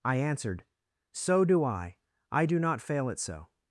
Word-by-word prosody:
I 130 - +1
answered, 130 - -2 0.5
"So 185 +1 +3
do 180 -3 +5
I, 95 -9 -4 0.3
I 150 +3 +3
do 170 +1 +2
not 165 -1 0
fail 140 -4 -2
it - - -7
so." 80 +1 -7
145 Hz, 180 wpm, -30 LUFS, 110-165 Hz, 0.5 s, do